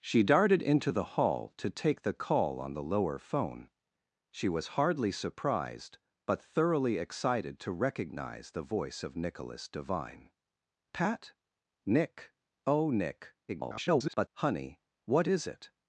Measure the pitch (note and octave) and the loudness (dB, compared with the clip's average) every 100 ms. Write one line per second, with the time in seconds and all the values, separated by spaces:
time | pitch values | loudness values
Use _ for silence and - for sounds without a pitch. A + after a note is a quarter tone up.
0 | - A#2+ G#2 D3 G3+ F#3+ - D3 - G#2 | 4 4 6 6 6 4 4 2 4 -2
1 | F2+ - A#2+ B1+ A1 - G#2 - D#3 - | -2 2 2 2 -6 -6 -6 0 0 0
2 | G#2 - - D3 D#2+ C2 C2+ C#2+ D2 G2+ | -2 -4 0 2 2 -2 -6 -6 0 0
3 | F2+ C#2 - D3 E2+ A#1+ B1+ _ _ _ | 0 -2 -2 -2 -2 -6 -16 _ _ _
4 | _ _ _ - G2 E2 - - D#3 D#3 | _ _ _ -4 0 0 -2 0 0 0
5 | G#2+ - F2+ - D3 G#2+ B1+ A#1+ - - | -2 -2 -8 -4 -2 -2 -2 -10 -16 -20
6 | _ _ - G2+ - - E3 D#3 B2+ F#2 | _ _ -4 -4 0 0 2 2 2 0
7 | F2 - C3+ A#2+ D2 C#2 - F2 C3 - | -2 -2 0 0 -2 -8 -6 0 -2 0
8 | E2+ C#2+ B1+ A#1 B1 F2 C#2+ G#2+ C#2 - | -6 -6 -8 -10 -10 -8 -2 -2 -2 -6
9 | D#2 D#2+ E2+ - B1 A#1+ - D#2+ C#2 F2+ | -8 -4 -6 -6 -10 -10 -10 -10 -4 -4
10 | A#1+ B1+ - _ _ _ _ _ _ - | -4 -14 -20 _ _ _ _ _ _ -2
11 | F3+ A#3 - _ _ _ _ _ - B2+ | -2 -2 -10 _ _ _ _ _ 0 2
12 | D#3+ - - _ _ _ - D3 D#3 A#2 | 2 -8 -20 _ _ _ 0 2 2 0
13 | D#2+ - - _ - F2 B1+ - - D3+ | 0 -4 -18 _ -10 -8 -6 -4 2 2
14 | C#3+ - G2 - D3+ E2+ C2+ - _ _ | 4 -2 -2 -2 -2 -2 -6 -14 _ _
15 | - C#3+ F3 F#3+ - - - _ | 0 2 2 0 -2 -10 -20 _